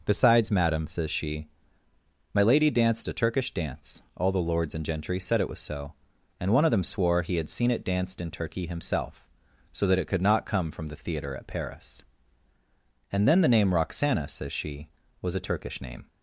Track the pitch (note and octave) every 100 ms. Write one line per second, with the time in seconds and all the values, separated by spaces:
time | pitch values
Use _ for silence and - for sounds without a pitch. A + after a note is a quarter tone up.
0 | - G#2 B2 A#2 A2 G2 E2+ D#2+ D#2+ -
1 | D#2 - D2+ D2+ D2+ _ _ _ _ _
2 | _ _ _ G#2 G2+ D3 D3+ A#2+ A2+ A2+
3 | - - A#2 - - - D#2 C2+ - -
4 | _ - F#2 F#2 E2+ E2 D#2+ D#2+ D#2+ D#2
5 | D#2 F#2 - A2+ F#2 - - D2 C#2+ -
6 | _ _ _ _ F#2 A#2+ D#3+ A2 F2+ -
7 | F2 F2 E2+ E2+ D#2+ - B2 A#2+ - F#2
8 | F#2 - E2+ - E2 - E2+ E2+ - F2+
9 | C2+ - _ _ _ _ _ - F#2+ F#2
10 | D#2 F2+ G2 G#2+ - G2 E2 - D#2 D2
11 | - D#2 C#2 C2+ - F2 C#2+ B1+ - -
12 | - _ _ _ _ _ _ _ _ _
13 | _ G2 G#2+ F3+ D#3+ A2+ G2+ F2 D#2 -
14 | C#3+ G#2+ C#2+ - C#2 - D#2+ C#2+ D2 _
15 | _ _ F2+ F2+ - F2 - - B1+ A#1
16 | - _